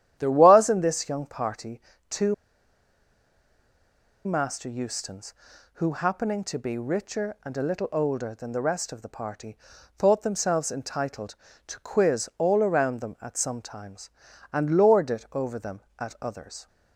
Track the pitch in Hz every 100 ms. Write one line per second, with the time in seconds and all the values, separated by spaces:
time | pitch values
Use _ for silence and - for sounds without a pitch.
0 | _ _ 139 139 170 208 214 202 165 160
1 | - 143 143 - 117 - 113 120 _ _
2 | _ - 202 208 _ _ _ _ _ _
3 | _ _ _ _ _ _ _ _ _ _
4 | _ _ 196 165 135 - 131 120 120 -
5 | - 98 - _ - - _ - 165 143
6 | 180 190 214 208 196 131 123 117 120 185
7 | - 220 208 - 139 135 143 180 190 156
8 | 151 131 117 110 120 120 139 175 - 120
9 | 110 - 110 104 110 - - - - _
10 | 196 214 220 202 190 165 151 127 - 147
11 | 139 - 104 - - - - - - -
12 | 185 120 - - 170 208 214 160 135 123
13 | 113 - 120 - 139 120 - 107 101 98
14 | - _ - - - 143 151 165 208 214
15 | 135 113 - 139 131 117 104 98 _ -
16 | 113 - 120 101 - - - _ _